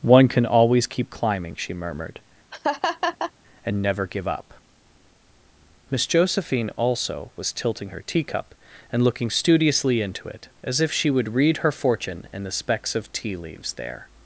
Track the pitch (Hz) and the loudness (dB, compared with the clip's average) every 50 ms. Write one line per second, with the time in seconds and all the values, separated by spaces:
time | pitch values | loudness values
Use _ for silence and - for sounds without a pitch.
0 | - 123 123 131 135 123 - 127 120 - - 117 117 117 123 123 117 - - - | 8 10 10 10 10 8 4 2 2 4 6 6 6 6 4 2 2 0 -4 -6
1 | 123 - - - - 110 101 95 87 85 82 - - - 92 90 87 87 76 73 | -6 -6 -6 -2 0 0 0 0 -4 -8 -8 -10 -8 -8 -8 -6 -6 -6 -6 -6
2 | 82 - - - _ _ _ _ _ _ - - _ 302 294 - - 330 349 - | -8 -10 -12 -16 _ _ _ _ _ _ -20 -4 _ -4 -2 0 -2 -4 -2 -2
3 | - 339 339 _ 427 330 _ _ _ - - - - - 104 101 98 101 95 101 | -4 -4 -2 _ -8 -8 _ _ _ -20 -20 -8 -6 -4 -2 0 0 0 0 0
4 | 98 90 - 101 90 90 78 - - _ - - _ _ _ _ _ _ _ _ | -2 -4 -4 -4 -4 -2 -4 -4 -8 _ -20 -20 _ _ _ _ _ _ _ _
5 | _ _ _ _ _ _ _ _ _ _ _ _ _ _ _ _ _ - 131 127 | _ _ _ _ _ _ _ _ _ _ _ _ _ _ _ _ _ -4 -2 -2
6 | - - - 165 180 185 - 196 165 - 139 123 113 107 - - 117 123 123 - | -2 2 4 4 4 4 0 -4 -2 0 -2 -2 -2 -4 -2 -2 0 0 0 -2
7 | - - 76 73 78 - _ - 98 - - - - 120 107 - 101 95 90 85 | -4 -6 -6 -8 -10 -12 _ -8 -8 -8 -6 -2 -4 -4 -4 -4 -8 -10 -10 -12
8 | - - - 165 147 - - - - _ - _ - - - - - - - 120 | -12 -2 -2 -2 -2 -2 -6 -6 -6 _ -20 _ -20 -20 -20 -20 -12 -4 0 4
9 | 123 123 - - 120 113 - - - 170 165 160 160 151 - - - 135 123 113 | 4 4 2 0 -4 -2 -2 0 4 4 4 6 4 2 2 2 2 2 2 2
10 | 104 95 90 - - - - - - - _ - - - 127 135 160 156 - - | 0 -2 -6 -8 -10 -12 -14 -14 -18 -20 _ -10 -8 -4 -2 0 -2 0 -2 0
11 | - 151 135 131 113 113 110 127 143 156 160 - - 156 139 - - 131 117 - | 0 2 2 2 0 2 2 4 4 4 2 2 0 -2 -2 2 2 2 2 2
12 | - 98 87 85 - - - 101 101 95 - - - - 113 107 - - - 113 | -2 -8 -8 -10 -12 -12 -10 -8 -6 -6 -6 -6 -2 -2 -2 -2 -2 -4 -4 -4
13 | 107 - - - - 110 95 87 85 82 80 - - - - - 60 60 60 - | -6 -6 -10 -8 -6 -6 -6 -6 -8 -12 -12 -10 -10 -10 -8 -8 -10 -10 -10 -12
14 | - - - - - | -14 -20 -20 -20 -20